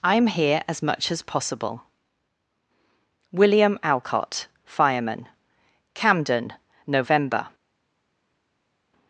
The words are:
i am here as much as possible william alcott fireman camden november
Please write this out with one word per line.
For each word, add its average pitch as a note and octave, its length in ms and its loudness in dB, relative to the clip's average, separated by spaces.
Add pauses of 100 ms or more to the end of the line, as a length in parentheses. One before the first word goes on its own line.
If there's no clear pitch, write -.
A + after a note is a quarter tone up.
i G3 120 2
am A#3 120 4
here D#3+ 400 0
as E3 140 -6
much - 300 -4
as E3 100 -6
possible A#2+ 640 -6 (1500)
william G3+ 520 4
alcott - 640 -2 (180)
fireman B2 600 -2 (680)
camden C#3+ 600 0 (340)
november C#3 640 0 (1600)